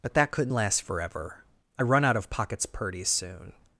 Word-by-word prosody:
But - - -7
that 145 -1 +5
couldn't 140 -4 -1
last 105 -6 +2
forever. - - -7 0.3
I 130 - +1
run 135 +3 +5
out 125 -4 +4
of 95 - -6
pockets - - -3
purty 90 -1 -8
soon. 90 -2 -1
120 Hz, 190 wpm, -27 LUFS, 95-135 Hz, 0.3 s, that